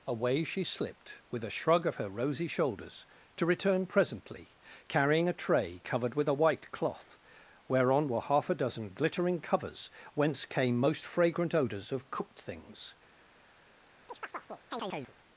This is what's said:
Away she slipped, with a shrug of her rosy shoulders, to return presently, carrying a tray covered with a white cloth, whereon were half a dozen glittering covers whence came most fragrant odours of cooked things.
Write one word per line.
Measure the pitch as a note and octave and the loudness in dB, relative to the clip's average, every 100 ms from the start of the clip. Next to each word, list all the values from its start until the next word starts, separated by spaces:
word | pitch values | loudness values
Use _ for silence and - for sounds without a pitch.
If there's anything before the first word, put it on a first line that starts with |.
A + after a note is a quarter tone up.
| - | -4
Away | A#2 B2 C#3+ | -2 0 0
she | D#3+ - | 0 -2
slipped, | B2+ - A2+ - - - - | -4 -4 -6 -8 -20 -20 -8
with | A#2+ | -6
a | G#2+ | -4
shrug | - - E3+ | 0 4 4
of | D#3+ - | 4 -4
her | G#2 | -6
rosy | G2 C3+ C3+ E3+ | -2 -2 -2 -4
shoulders, | - D3+ F#2+ D#2+ - - - - | 0 0 -2 -10 -16 -20 -20 -18
to | - | -2
return | E3+ F3 G3 F#3 | 0 2 2 2
presently, | F#3 G3+ E3 G#2 - A#2+ A2 - - - - | 2 2 2 -2 -12 -16 -16 -20 -20 -20 -2
carrying | D3+ C#3 D#3 F3 | 2 4 4 2
a | |
tray | E3+ - D3+ F#2 F2 | 0 2 2 2 -6
covered | - B2+ A#2+ | -4 -2 0
with | C3 D3 | 0 0
a | |
white | C#3 D#3+ C#3+ - | 4 4 2 -6
cloth, | - D#3 - - - - - - - - | -4 -4 -4 -16 -20 -20 -20 -20 -20 0
whereon | C3 B2+ C#3 D3+ | 4 6 4 2
were | A2+ | -2
half | - C#3+ - | 2 2 2
a | |
dozen | D3+ B2+ A2+ G#2 | -2 -2 -2 -8
glittering | F#2+ C#3+ - F3 F3 | -2 -2 0 0 -2
covers | - F#3+ G2 - - - - | 0 -2 -2 -10 -14 -16 -8
whence | - D3+ C#3 | 0 0 0
came | - - B2+ A#2+ | -2 0 2 4
most | C#3 D#3 | 2 0
fragrant | - - E3+ E3 F3 | -4 2 2 2 0
odours | E3 B2 G2+ - | 2 0 -4 -6
of | C3 - | -8 -6
cooked | - - - | -8 -6 -10
things. | - E2 A2 A2 - - - - - _ - - - - - - - G#4 G4+ E4 - - - B3 G3+ E3 B2 - _ | -12 -12 -14 -16 -16 -16 -20 -20 -20 _ -20 -20 -20 -20 -20 -20 -18 -14 -10 -12 -12 -16 -8 -6 -4 -6 -10 -18 _